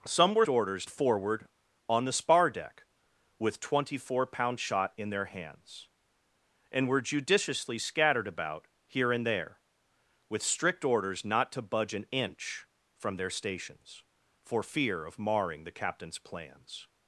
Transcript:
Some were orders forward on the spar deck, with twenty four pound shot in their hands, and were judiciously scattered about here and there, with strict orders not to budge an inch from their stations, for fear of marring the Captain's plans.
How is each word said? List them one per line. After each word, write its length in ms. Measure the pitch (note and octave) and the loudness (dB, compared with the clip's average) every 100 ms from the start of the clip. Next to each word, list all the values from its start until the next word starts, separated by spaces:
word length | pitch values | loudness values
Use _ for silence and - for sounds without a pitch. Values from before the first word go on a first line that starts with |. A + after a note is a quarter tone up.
Some 280 | - - F3+ | -2 4 6
were 140 | G#3+ A3 | 6 4
orders 400 | B2 G2 F#2+ - | 4 2 -2 -6
forward 580 | - C3+ G#2+ G2 A2 - _ _ _ - | 0 2 4 2 -2 -6 _ _ _ 0
on 140 | A2+ | 0
the 80 | B2+ | 2
spar 380 | A#2+ - E3+ E3+ | -2 6 6 6
deck, 340 | F2+ D2+ - - _ _ _ _ _ | 0 -10 -16 -20 _ _ _ _ _
with 220 | A2 - | -2 -2
twenty 360 | - C#3+ C#3 C#3 | 0 0 0 -8
four 300 | - B2+ B2+ | -2 -2 -2
pound 320 | - B2 B2 | 0 -2 0
shot 320 | - G2 F#2+ - | 0 0 0 -2
in 120 | G#2 | -4
their 160 | G2+ | -4
hands, 640 | G2 F#2+ D#2 - - - - _ _ _ _ _ _ _ _ | -4 -8 -12 -16 -20 -20 -20 _ _ _ _ _ _ _ _
and 200 | C3 C3 | 0 2
were 120 | C3+ | 0
judiciously 800 | A#2+ D3 C3+ G3+ - C3 - A#2 | 0 -2 2 2 2 -6 -4 -6
scattered 480 | - - D#3 B2 G2+ | -4 2 4 4 -2
about 400 | E2 D2+ D#2 _ _ | -4 -4 -6 _ _
here 280 | _ C3 B2 | _ 0 2
and 120 | A#2+ | 2
there, 340 | A#2 G2+ D#2 - _ _ _ _ _ _ _ | 0 0 -4 -12 _ _ _ _ _ _ _
with 140 | G#2+ | -2
strict 400 | - - E3 F3+ | -2 2 0 2
orders 400 | C#3 A#2 F#2+ F#2 | 2 2 2 -4
not 300 | G#2 A2 B2+ | 0 2 2
to 80 | C3 | -4
budge 320 | G#2 A2 A2 | -2 -2 0
an 140 | G#2 - | -4 -4
inch 540 | C3 G#2 - - - - _ _ _ | -2 -2 -6 -10 -10 -14 _ _ _
from 200 | A2 F#2+ | -6 -4
their 120 | F#2 | -4
stations, 760 | - G#2+ F2+ - - - - _ _ _ _ | -4 -6 -6 -10 -16 -20 -20 _ _ _ _
for 200 | - A2+ | -4 -2
fear 420 | - D#3 C3 F2 | -2 -2 0 -2
of 140 | D#2 - | -6 -6
marring 440 | G#2+ G#2+ F#2 D2+ | 0 0 0 -4
the 80 | D#2+ | -12
Captain's 460 | - G2 - E2 - | -6 -6 -6 -12 -14
plans. 720 | - F2 D2 C2+ C2 - - _ | -12 -12 -12 -18 -18 -18 -18 _